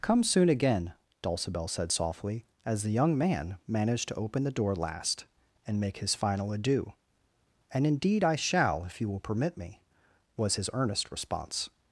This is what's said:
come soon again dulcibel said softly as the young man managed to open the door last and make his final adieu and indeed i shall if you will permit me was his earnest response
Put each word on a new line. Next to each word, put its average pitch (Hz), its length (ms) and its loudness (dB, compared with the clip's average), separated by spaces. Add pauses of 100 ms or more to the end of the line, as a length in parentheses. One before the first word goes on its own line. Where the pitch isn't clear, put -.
come 240 220 4
soon 180 260 6
again 117 440 2 (280)
dulcibel 87 460 -2
said 87 240 -2
softly 101 560 -4 (180)
as 110 200 -2
the 107 80 0
young 143 260 4
man 98 400 -2 (100)
managed 110 400 0
to - 80 -8
open 110 280 -2
the 135 80 -2
door 104 220 0
last 82 520 -4 (420)
and 107 100 -2
make 101 200 -2
his - 180 -4
final 101 380 0
adieu 117 400 0 (760)
and 135 160 0
indeed 185 380 2
i 160 140 4
shall 90 480 2
if - 160 -10
you 107 80 -2
will 98 100 -4
permit 117 380 -2
me 90 240 -14 (560)
was 104 180 2
his 98 180 -4
earnest 117 380 -2
response - 600 -6 (220)